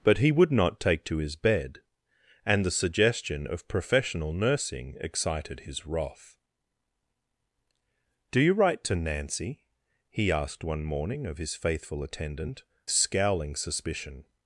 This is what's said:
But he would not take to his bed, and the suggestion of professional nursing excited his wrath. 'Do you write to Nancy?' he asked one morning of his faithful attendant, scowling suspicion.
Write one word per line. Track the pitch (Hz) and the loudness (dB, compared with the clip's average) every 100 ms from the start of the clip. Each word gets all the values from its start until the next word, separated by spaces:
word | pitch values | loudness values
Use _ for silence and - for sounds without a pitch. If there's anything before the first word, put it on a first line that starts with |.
But | - 101 | 6 6
he | 147 | 6
would | 151 175 | 6 6
not | 123 87 - | 6 4 2
take | 98 82 | 0 0
to | - 80 | 0 -2
his | 78 | -2
bed, | 76 113 101 65 - _ _ _ _ _ _ | 0 2 2 -2 -14 _ _ _ _ _ _
and | - 101 | 0 2
the | 92 | 2
suggestion | - 92 85 110 - - 73 | 0 0 4 2 2 -6 -6
of | 73 87 _ | -4 -6 _
professional | 98 - 127 - 85 78 | -4 2 0 2 -4 -4
nursing | 85 110 143 - 64 65 - | 0 0 0 -4 -8 -12 -8
excited | 78 - - 78 - - | -6 -4 -2 -4 -6 -12
his | - 69 | -10 -12
wrath. | 73 80 76 - - _ _ _ _ _ _ _ _ _ _ _ _ _ _ _ _ _ _ _ _ | -4 -4 -4 -8 -20 _ _ _ _ _ _ _ _ _ _ _ _ _ _ _ _ _ _ _ _
'Do | 123 | 4
you | 156 | 4
write | 196 190 - | 6 4 2
to | - | -2
Nancy?' | 92 80 73 73 - 92 151 _ _ _ _ _ | 0 0 -4 -4 -6 -6 -10 _ _ _ _ _
he | - 101 | -2 0
asked | 78 73 - | 0 -2 -6
one | 80 78 | -4 -4
morning | 78 73 80 143 | -2 -2 -4 -4
of | 110 76 | -6 -6
his | 78 | -8
faithful | - 85 80 - 73 | -4 -2 -2 -4 -8
attendant, | 71 - 78 71 98 135 _ _ - | -8 -6 -8 -6 -8 -10 _ _ -4
scowling | - - 95 101 92 73 76 | -2 0 2 2 0 -4 -6
suspicion. | - - 82 76 73 69 - _ | -6 -6 -6 -8 -10 -14 -20 _